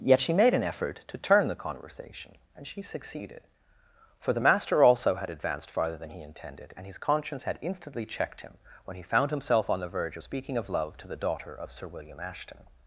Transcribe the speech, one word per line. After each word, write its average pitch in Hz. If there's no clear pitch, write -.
Yet 127
she -
made 208
an 120
effort 85
to -
turn 196
the 90
conversation, -
and 143
she -
succeeded; -
for -
the 117
Master 156
also 123
had 92
advanced 78
farther 82
than 78
he 85
intended, 71
and 95
his 98
conscience 151
had 87
instantly -
checked -
him -
when 92
he 90
found 127
himself 123
on 95
the 90
verge 87
of 82
speaking 135
of 101
love 80
to -
the 85
daughter 82
of -
Sir -
William 76
Ashton. -